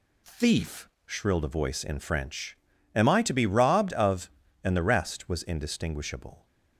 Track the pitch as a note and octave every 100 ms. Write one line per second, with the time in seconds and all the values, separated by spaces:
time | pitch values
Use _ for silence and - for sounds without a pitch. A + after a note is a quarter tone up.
0 | _ _ - - A#3+ D#3+ E2+ - - _
1 | - - G#2 F2 D2+ D#2+ C2+ - - D2
2 | - D#2 C#2 - - - _ _ _ A2
3 | A#2 G3+ A3+ B2+ A2 G#2+ B2+ F#3 G3 -
4 | G2+ F#2 - _ _ _ F#2+ F2+ F2 A2+
5 | - - - E2+ - D#2+ D2+ - E2+ D2
6 | D2 B1 - - _ _ _